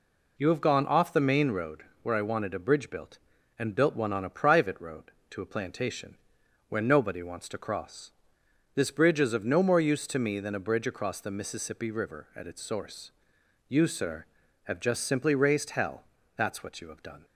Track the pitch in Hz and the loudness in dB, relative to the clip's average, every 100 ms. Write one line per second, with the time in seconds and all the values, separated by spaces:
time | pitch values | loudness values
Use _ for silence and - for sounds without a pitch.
0 | _ _ _ _ 143 160 156 139 143 151 | _ _ _ _ 2 4 4 4 6 4
1 | 170 151 135 139 143 95 80 78 - _ | 4 2 4 4 4 0 -4 -10 -18 _
2 | 117 110 104 113 101 92 95 147 - 87 | -2 0 0 -2 -2 -4 2 2 2 -12
3 | - - _ _ _ - 113 101 143 - | -12 -20 _ _ _ -8 -4 2 2 2
4 | 107 98 92 - 147 165 104 - 85 78 | -2 -2 -4 0 4 4 2 -8 -12 -14
5 | - _ _ - 92 110 92 - 123 - | -18 _ _ -12 -8 -8 -8 -6 -6 -6
6 | - - _ _ _ _ _ 107 113 147 | -14 -20 _ _ _ _ _ -2 4 4
7 | 104 87 87 87 - - - 101 - - | 2 -6 -10 -12 -12 -12 -6 -6 -8 -18
8 | - _ _ _ _ _ _ - 131 - | -20 _ _ _ _ _ _ -2 -2 4
9 | 165 151 131 113 107 151 190 175 151 147 | 4 4 2 0 2 2 4 4 4 0
10 | - 139 113 101 101 101 92 113 120 - | -2 -2 -2 -2 -4 -6 -2 -2 -2 -4
11 | 101 87 104 98 101 113 - - 117 110 | -6 -6 -8 -8 -8 -8 -10 -6 -6 -4
12 | 95 76 - - - - - 107 80 - | -6 -10 -16 -14 -14 -14 -8 -8 -8 -16
13 | - _ _ _ _ _ _ 139 165 - | -18 _ _ _ _ _ _ 2 2 0
14 | 87 80 - _ _ _ - 90 120 117 | -6 -6 -14 _ _ _ -8 -2 -2 -2
15 | - 131 156 139 143 147 - - 87 65 | -2 0 2 4 4 2 -2 -4 -4 -6
16 | _ _ _ - 107 - - - 82 78 | _ _ _ -2 -2 -2 -14 -14 -16 -16
17 | 80 73 76 | -16 -18 _